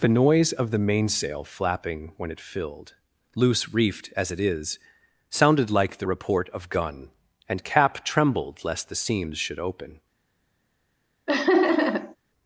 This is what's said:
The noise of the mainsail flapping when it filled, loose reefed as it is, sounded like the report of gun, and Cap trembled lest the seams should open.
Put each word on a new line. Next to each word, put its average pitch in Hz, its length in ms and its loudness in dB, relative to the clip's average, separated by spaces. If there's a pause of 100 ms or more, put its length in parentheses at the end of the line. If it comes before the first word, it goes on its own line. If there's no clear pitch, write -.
The - 60 4
noise 147 440 4
of 117 200 -2
the 110 80 0
mainsail 104 640 0
flapping 85 720 -4
when 82 140 -6
it 78 80 -10
filled, 78 560 -10 (400)
loose 120 360 2
reefed 110 460 0
as 92 140 -2
it 87 80 -8
is, 85 400 -2 (480)
sounded 147 420 4
like 98 280 2
the 98 100 -4
report 92 440 -2
of 87 200 -12
gun, 76 400 -4 (380)
and 95 160 -4
Cap - 420 -2
trembled 113 580 -2
lest 82 260 -6
the - 40 -12
seams 87 460 -4
should - 180 -8
open. 78 420 -8 (2500)